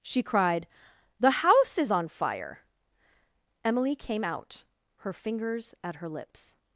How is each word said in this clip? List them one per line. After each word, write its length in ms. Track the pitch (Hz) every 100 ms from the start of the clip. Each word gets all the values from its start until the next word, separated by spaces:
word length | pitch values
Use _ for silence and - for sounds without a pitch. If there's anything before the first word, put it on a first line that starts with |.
she 200 | - 254
cried," 440 | - 214 180 170 170 - - _ _ _
the 260 | 247 262
house 320 | 339 494 523 -
is 140 | 262
on 160 | 185 165
fire!" 540 | - 147 101 76 - _ _ _ _ _ _ _ _ _ _
Emily 320 | 226 240 262
came 280 | 285 - 214
out, 420 | 185 151 - - _ _ _
her 180 | _ 196
fingers 640 | 180 214 220 226 226 - -
at 140 | 175 156
her 120 | 170
lips. 480 | 151 - - - - _